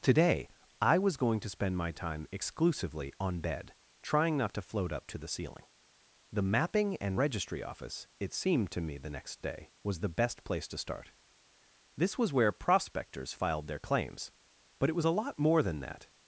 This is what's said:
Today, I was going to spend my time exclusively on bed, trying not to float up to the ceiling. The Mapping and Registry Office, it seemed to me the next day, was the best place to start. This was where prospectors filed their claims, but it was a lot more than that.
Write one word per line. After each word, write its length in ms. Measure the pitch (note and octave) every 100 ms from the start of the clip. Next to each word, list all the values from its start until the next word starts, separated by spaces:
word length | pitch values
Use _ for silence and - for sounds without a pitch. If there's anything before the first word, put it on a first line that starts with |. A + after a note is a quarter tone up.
Today, 460 | - B2+ E3+ E2+ A#1+ - _ _
I 160 | A2+ E3+
was 180 | G3
going 240 | C#3 A#2+ A2
to 80 | G2
spend 280 | - G2 F2+
my 140 | E2+
time 360 | D#2+ E2+ D#2 D#2
exclusively 800 | F#2+ - - E3+ - E2 D2+ C#2 -
on 200 | F#2+ F2+
bed, 360 | D#2+ D2 - - _ _
trying 340 | - D3+ E3
not 160 | D3+ A2
to 60 | -
float 300 | - G#2+ F2+
up 140 | D2+ -
to 120 | D#2+
the 80 | D#2
ceiling. 380 | - D#2+ - - _ _ _ _ _ _
The 80 | G#2
Mapping 560 | G2 A2+ E3 G#3 G#3 F#3+
and 240 | G2 G2
Registry 460 | D3 A2+ - D2
Office, 440 | - - A#1+ - - _
it 140 | G2
seemed 360 | - F#3 D#3 G2
to 100 | -
me 160 | D#2+ C#2+
the 100 | D2
next 320 | C#2+ - -
day, 300 | D2 D#2+ D#2+ _
was 180 | G#2 F2
the 100 | F#2+
best 340 | E2+ A#2+ -
place 240 | - F2 -
to 80 | -
start. 360 | - A#1+ - _ _ _ _ _ _ _ _ -
This 220 | F#3 -
was 120 | G#3+
where 220 | C#3 A2
prospectors 800 | - - F#3 - - - C#2 C2
filed 360 | - F2+ D#2 D2+
their 100 | D2
claims, 540 | - C3+ C2+ G1+ - _ _ _ _ _
but 120 | C#3
it 40 |
was 120 | D#3+
a 100 | D#3+
lot 240 | F3+ B3 -
more 240 | D3+ E3
than 160 | G2+ D2+
that. 280 | C2 - - _